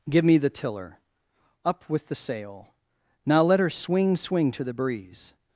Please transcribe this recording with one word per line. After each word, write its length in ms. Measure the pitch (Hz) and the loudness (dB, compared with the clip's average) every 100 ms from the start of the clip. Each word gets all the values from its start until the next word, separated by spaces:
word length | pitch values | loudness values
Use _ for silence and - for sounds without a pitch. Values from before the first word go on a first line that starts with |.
| - | 2
Give 160 | 160 | 2
me 120 | 165 160 | 6 4
the 120 | 139 | 4
tiller; 500 | - 131 104 90 - _ _ _ _ _ _ | -4 -8 -8 -14 -18 _ _ _ _ _ _
up 240 | - 185 - | -6 -6 -4
with 200 | 156 - | -6 -4
the 80 | |
sail! 580 | 143 - 113 101 98 - _ _ _ _ _ | -10 -8 -8 -10 -16 -20 _ _ _ _ _
Now 200 | - 156 | 2 4
let 160 | 165 190 | 4 4
her 100 | 180 | 2
swing 480 | - - 185 190 180 | -4 -2 0 2 0
swing 340 | - 180 143 | -2 0 0
to 100 | 120 | -2
the 100 | 127 | -8
breeze. 600 | 120 131 113 92 90 - _ _ | -4 -4 -4 -10 -20 -20 _ _